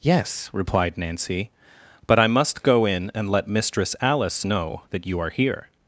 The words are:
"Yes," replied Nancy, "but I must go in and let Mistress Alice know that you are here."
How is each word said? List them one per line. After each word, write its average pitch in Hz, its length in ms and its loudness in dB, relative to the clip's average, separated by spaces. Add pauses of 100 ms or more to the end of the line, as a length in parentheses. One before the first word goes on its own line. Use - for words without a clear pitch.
"Yes," - 500 0
replied 90 460 0
Nancy, 87 540 -4 (560)
"but 113 100 6
I 113 80 6
must 123 380 0
go 120 240 4
in 95 260 -2
and 107 160 -4
let 98 180 0
Mistress 104 540 -2
Alice 127 460 -2
know 87 460 -2
that 90 140 -6
you 90 140 -2
are 82 120 -2
here." 127 400 -4 (160)